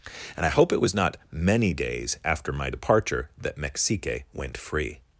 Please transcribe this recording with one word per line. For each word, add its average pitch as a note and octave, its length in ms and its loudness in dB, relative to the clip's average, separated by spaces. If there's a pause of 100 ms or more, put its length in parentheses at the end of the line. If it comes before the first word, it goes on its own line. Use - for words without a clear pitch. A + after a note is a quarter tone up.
(340)
And E2 100 -2
I D#2+ 40 2
hope - 240 6
it - 100 2
was - 140 2
not G2 220 2 (140)
many F#2 440 2
days A#1+ 500 -4
after D#2+ 280 -2
my C#2 180 -4
departure C2+ 720 2
that - 200 -6
Mexique C#2+ 680 -2 (100)
went C2+ 240 -6
free. D2+ 420 -4 (200)